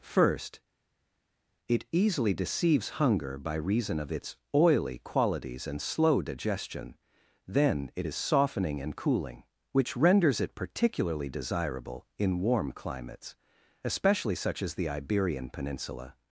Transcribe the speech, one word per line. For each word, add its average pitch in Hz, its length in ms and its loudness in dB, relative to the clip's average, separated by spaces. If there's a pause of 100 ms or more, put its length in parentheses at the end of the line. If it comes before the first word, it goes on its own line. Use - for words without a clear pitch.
First, - 580 2 (1080)
it 117 220 2
easily 160 420 2
deceives 113 680 0
hunger 73 360 2
by 78 180 -4
reason 95 440 0
of 76 120 -4
its - 260 -6 (180)
oily 117 440 4
qualities 76 680 -2
and 73 140 -4
slow 156 400 2
digestion; 73 760 -6 (520)
then 95 480 2
it 87 120 -2
is 76 100 -2
softening 95 680 0
and 76 140 -4
cooling, 76 480 -2 (300)
which 131 240 0
renders 165 420 6
it 95 160 -2
particularly 87 760 -2
desirable 65 760 -4 (120)
in 92 200 2
warm 95 340 0
climates, 62 640 -10 (480)
especially 123 520 0
such - 280 -2
as 85 120 -4
the 82 140 -2
Iberian 73 600 0
peninsula. 67 680 -6 (180)